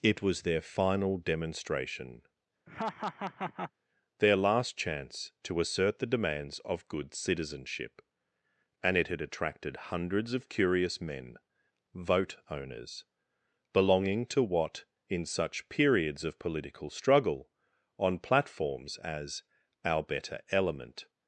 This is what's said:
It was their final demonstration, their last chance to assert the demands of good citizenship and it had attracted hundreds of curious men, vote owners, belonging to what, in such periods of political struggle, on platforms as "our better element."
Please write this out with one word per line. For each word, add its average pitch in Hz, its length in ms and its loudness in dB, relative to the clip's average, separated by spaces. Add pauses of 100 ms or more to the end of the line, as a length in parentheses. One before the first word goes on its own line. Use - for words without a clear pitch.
It 104 200 4
was 95 180 2
their 82 200 2
final 98 560 0
demonstration, 78 1040 -4 (2000)
their 104 160 6
last 104 420 2
chance 71 560 -6 (100)
to 85 180 -2
assert 95 380 2
the 120 140 -2
demands 76 480 -2
of - 280 -4
good 71 240 -6
citizenship 73 880 -4 (800)
and 92 160 2
it 85 120 4
had 82 120 -4
attracted 76 540 -6
hundreds 95 580 -2
of 127 160 -4
curious 90 520 2
men, 65 360 -10 (580)
vote 92 420 0 (120)
owners, 65 560 -10 (680)
belonging 98 520 6
to - 160 2
what, 87 440 0 (240)
in 85 160 -2
such - 440 -4
periods 92 540 2
of 80 160 -4
political 78 500 -6
struggle, 110 640 2 (480)
on 92 220 0
platforms 71 800 -2
as 76 440 -8 (400)
"our 80 180 2
better - 400 -6 (120)
element." 78 560 0 (180)